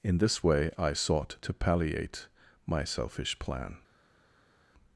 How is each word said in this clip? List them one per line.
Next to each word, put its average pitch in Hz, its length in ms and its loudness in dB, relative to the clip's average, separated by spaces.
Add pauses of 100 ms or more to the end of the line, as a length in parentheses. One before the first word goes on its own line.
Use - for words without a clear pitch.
In 92 140 4
this 107 260 2
way 80 340 4
I 76 160 0
sought - 480 0
to - 120 -4
palliate - 720 -2 (380)
my 80 180 0
selfish - 540 -4
plan. 64 400 -8 (1200)